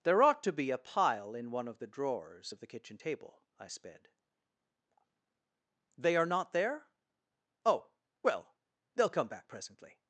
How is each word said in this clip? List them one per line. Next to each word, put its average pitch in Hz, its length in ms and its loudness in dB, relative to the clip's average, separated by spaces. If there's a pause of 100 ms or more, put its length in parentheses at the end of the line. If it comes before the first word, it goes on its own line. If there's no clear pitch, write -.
"There 190 200 6
ought 294 200 6
to 190 80 0
be 143 180 -2
a 127 80 0
pile 113 560 0
in 120 160 -10
one 120 180 -4
of 113 100 -12
the 120 80 -10
drawers 104 680 -6
of 104 80 -16
the - 80 -20
kitchen 113 300 -16
table," - 460 -10 (160)
I 98 100 -16
sped. - 420 -18 (1900)
"They 165 180 2
are 165 100 4
not 180 260 -2
there? 233 360 -2 (760)
Oh, 123 280 2 (300)
well, - 340 0 (400)
they'll 226 140 2
come 131 180 -2
back 98 200 -16
presently!" - 520 -18 (100)